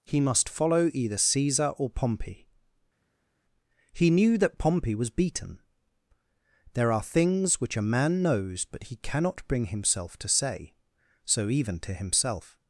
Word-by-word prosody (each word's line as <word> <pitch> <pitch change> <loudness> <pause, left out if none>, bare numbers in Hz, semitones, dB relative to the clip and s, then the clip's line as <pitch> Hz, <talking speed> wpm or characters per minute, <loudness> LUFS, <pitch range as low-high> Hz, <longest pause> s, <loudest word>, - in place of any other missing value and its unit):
He 145 - -1
must 135 -5 +3
follow 165 +2 +2
either 115 -6 -4
Caesar 140 +6 +3
or 135 -2 -3
Pompey. 115 -1 -6 1.4
He 170 -1 +3
knew 220 +7 +5
that 205 - +1
Pompey 155 -9 0
was 120 +1 -3
beaten. 175 +8 -4 1.1
There 120 -1 +1
are 110 -1 0
things 180 - +2
which 120 -1 -4
a 110 - -2
man 140 - +1
knows 95 - -1
but - - -15
he 125 - -13
cannot 160 +10 -4
bring 125 -4 -2
himself 100 -4 -1
to - - -11
say - - 0 0.5
so 105 -1 +1
even 120 - -2
to 95 +4 -9
himself. 95 -1 -1
135 Hz, 145 wpm, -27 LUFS, 110-165 Hz, 1.4 s, knew